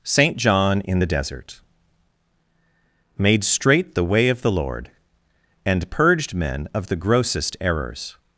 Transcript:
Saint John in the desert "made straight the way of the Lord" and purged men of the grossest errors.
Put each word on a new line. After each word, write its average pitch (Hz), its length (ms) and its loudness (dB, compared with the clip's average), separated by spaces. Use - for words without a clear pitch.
Saint - 340 0
John 98 440 2
in 92 180 -2
the 90 80 4
desert 71 540 -6
"made 107 260 4
straight - 520 2
the 90 80 2
way 107 260 2
of 123 120 -2
the 117 100 0
Lord" 67 400 -4
and 92 240 -2
purged 160 440 0
men 76 400 -4
of 101 140 -4
the 101 80 -2
grossest 101 640 -2
errors. 80 560 -4